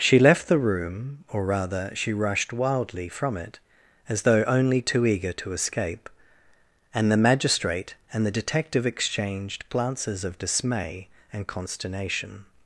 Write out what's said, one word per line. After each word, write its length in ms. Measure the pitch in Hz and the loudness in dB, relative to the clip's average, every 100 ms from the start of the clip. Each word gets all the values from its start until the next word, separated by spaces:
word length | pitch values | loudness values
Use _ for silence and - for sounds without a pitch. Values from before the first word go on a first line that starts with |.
She 160 | - 127 | 6 8
left 300 | 135 170 - | 8 6 4
the 100 | 165 | 2
room 680 | 120 92 85 95 131 143 - | 4 0 -2 -6 -10 -12 -6
or 180 | 104 | -2
rather 460 | 95 98 92 95 98 | 0 0 0 -4 -4
she 180 | 107 - | -6 -4
rushed 400 | 104 104 101 - | 0 0 -2 -4
wildly 560 | 120 131 131 113 90 90 | -2 0 0 -2 -6 -10
from 300 | - 139 95 | -4 -4 -4
it 220 | 95 - _ _ _ _ - | -8 -14 _ _ _ _ -6
as 140 | 110 | 0
though 200 | 127 110 110 | 4 4 4
only 340 | 127 131 127 | 4 4 2
too 240 | - 127 | 2 2
eager 260 | 120 101 90 | 2 2 -2
to 200 | - 98 | -6 -8
escape 560 | 90 - - 90 - - - _ _ _ _ _ _ _ | -4 -4 -2 -4 -6 -14 -20 _ _ _ _ _ _ _
and 200 | 120 110 | 0 4
the 120 | 107 | 6
magistrate 680 | 117 135 139 - 92 87 - - _ | 6 4 2 0 -2 -4 -8 -18 _
and 140 | 110 | -2
the 60 | 107 | 0
detective 560 | 110 - 156 156 131 120 | -2 -2 -4 0 0 -2
exchanged 840 | - - - 101 98 98 - - | -4 -4 -4 -4 -6 -8 -10 -6
glances 540 | 123 120 135 - 95 | -2 -2 -4 -6 -4
of 160 | 95 90 | -6 -6
dismay 680 | 92 - 123 117 85 92 95 - _ | -4 -2 -2 -2 -4 -10 -16 -20 _
and 140 | 104 | -10
consternation. 1000 | 98 - 92 - 95 95 95 - 98 101 98 _ | -8 -8 -8 -8 -8 -6 -6 -6 -8 -16 -20 _